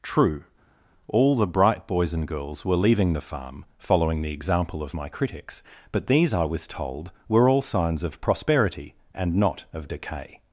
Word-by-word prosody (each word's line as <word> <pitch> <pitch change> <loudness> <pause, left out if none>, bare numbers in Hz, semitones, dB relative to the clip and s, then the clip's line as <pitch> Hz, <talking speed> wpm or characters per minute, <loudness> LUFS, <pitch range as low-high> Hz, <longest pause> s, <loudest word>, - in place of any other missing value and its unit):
True, 75 -1 +1 0.6
all 140 +2 +4
the 110 -6 +2
bright 100 +5 +3
boys 90 -4 0
and 80 -1 -2
girls 75 -2 -8
were 95 -2 +1
leaving 100 -1 +4
the 75 - -2
farm, 70 -2 -12
following 80 -3 +1
the 75 -1 -5
example 85 +1 -2
of 75 +2 -7
my 75 -3 -6
critics, - - -7 0.3
but - - -3
these 155 +5 +4
I 85 - +2
was 80 0 -3
told 75 +7 -8 0.2
were 115 +3 +6
all 135 +1 +4
signs 85 - 0
of - - -6
prosperity - - +1 0.2
and 90 -2 -2
not 100 -6 +1
of 80 -3 -10
decay. - - -10
85 Hz, 175 wpm, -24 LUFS, 75-100 Hz, 0.6 s, were